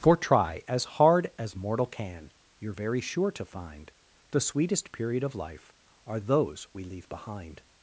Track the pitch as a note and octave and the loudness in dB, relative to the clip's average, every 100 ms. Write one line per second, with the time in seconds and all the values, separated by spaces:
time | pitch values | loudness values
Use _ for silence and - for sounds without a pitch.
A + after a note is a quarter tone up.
0 | D3+ E3+ - A#2+ E2+ E2 - B2 - - | 8 6 6 4 4 -4 -4 -2 -2 6
1 | D3+ F3 E3+ - A2+ F#2 G2+ A2+ B2 - | 6 8 0 -8 -8 -6 -4 -2 -2 -4
2 | G2 F2 D2 _ _ _ G#2+ F#2+ G#2+ B2 | -10 -10 -16 _ _ _ -10 -6 -2 -2
3 | A#2+ E3+ G3 - G2 F#2+ E2+ D2+ D2+ _ | -2 -2 -2 -4 -10 -10 -12 -14 -18 _
4 | _ _ _ C#3+ - C#3+ F3 G3+ - - | _ _ _ -2 0 -2 0 -2 -4 -6
5 | A#2 B2 C3+ A2 D#2+ D2+ - _ _ _ | -2 -2 -4 -6 -10 -12 -20 _ _ _
6 | - A2 G2+ C#3+ G#2 D2+ - G2 F#2 F#2 | -8 -6 2 2 2 -4 -12 -12 -10 -12
7 | - - - G#2 E2 D2+ _ _ | -12 -12 -10 -10 -10 -16 _ _